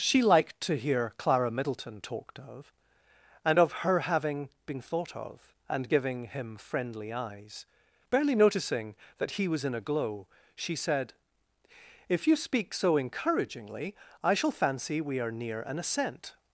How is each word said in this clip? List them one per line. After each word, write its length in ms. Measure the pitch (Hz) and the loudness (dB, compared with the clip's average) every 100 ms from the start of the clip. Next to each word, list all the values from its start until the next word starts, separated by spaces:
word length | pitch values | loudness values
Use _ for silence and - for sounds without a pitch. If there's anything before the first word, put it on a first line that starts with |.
She 200 | - 262 | 4 4
liked 360 | 226 165 - - | 8 6 6 -8
to 160 | - 143 | -4 -2
hear 360 | 131 127 117 - | 0 0 0 -2
Clara 320 | - 131 123 | 2 2 2
Middleton 500 | 117 139 123 - 107 | -2 -4 -4 -10 -14
talked 380 | - 117 - - | -8 -10 -10 -20
of, 340 | 127 117 - _ _ _ _ _ _ _ | -16 -18 -20 _ _ _ _ _ _ _
and 140 | 160 160 | 2 4
of 260 | 165 - | 4 4
her 160 | 175 180 | 0 0
having 480 | 147 160 151 143 139 _ | 2 0 0 -4 -8 _
been 140 | - 135 | -10 -10
thought 340 | - 165 175 | -4 -6 -6
of, 280 | - 110 - _ _ - | -10 -12 -14 _ _ -6
and 220 | 135 120 | -6 2
giving 400 | 147 131 123 117 | 2 2 -6 -8
him 300 | 131 117 107 | -8 -8 -12
friendly 580 | - 139 123 110 107 | -6 -4 -4 -6 -6
eyes, 500 | 117 113 101 107 - - _ _ _ _ | -6 -6 -10 -16 -18 -18 _ _ _ _
barely 240 | 254 294 | 2 2
noticing 600 | 226 208 196 - 123 110 - - _ | 6 6 6 -2 -4 -4 -14 -20 _
that 160 | - | -4
he 160 | - 190 | -2 -2
was 160 | 156 | 0
in 80 | 135 | -2
a 80 | 120 | -4
glow, 460 | 104 151 120 104 95 _ _ | -2 -2 -2 -4 -12 _ _
she 200 | - - | -12 -6
said: 400 | 160 - 143 127 _ _ _ _ _ _ - - - _ | -4 0 0 -2 _ _ _ _ _ _ -20 -20 -20 _
"If 180 | 175 - | 2 4
you 100 | 311 | 2
speak 380 | - 247 185 | 2 -2 -2
so 240 | - 185 151 | 0 4 4
encouragingly 960 | 127 - 320 320 131 123 104 107 170 - - - | 2 -2 0 0 -2 -6 -10 -8 -8 -10 -20 -2
I 120 | 165 | 2
shall 180 | 196 302 | 2 2
fancy 480 | - 147 131 - 156 | 2 0 0 -4 -4
we 220 | 147 131 | -2 -2
are 100 | 117 | -2
near 300 | 113 117 110 | -4 -4 -6
an 180 | 123 147 | -6 -6
ascent." 560 | - - 247 123 - _ _ | -4 -2 -4 -6 -18 _ _